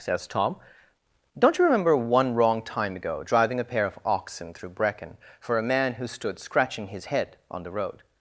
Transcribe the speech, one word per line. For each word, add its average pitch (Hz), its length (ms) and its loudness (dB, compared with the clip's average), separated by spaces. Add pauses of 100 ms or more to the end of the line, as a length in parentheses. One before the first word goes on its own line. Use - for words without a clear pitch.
Says 90 240 -4
Tom, 107 300 -2 (800)
'Don't 269 220 4
you 359 40 6
remember 202 320 4
one 123 380 4
wrong 113 300 4
time 104 320 -4
ago 80 280 -6
driving 117 380 2
a 120 40 -4
pair 113 220 0
of - 200 -8
oxen 87 480 -4
through - 160 -12
Brecon 101 480 -4 (240)
for 117 160 0
a 110 40 0
man 131 320 0
who 123 140 -6
stood 98 320 -6
scratching 127 480 0
his 98 180 -10
head 123 340 -4 (120)
on 90 140 -8
the 87 80 -10
road? 98 320 -6 (180)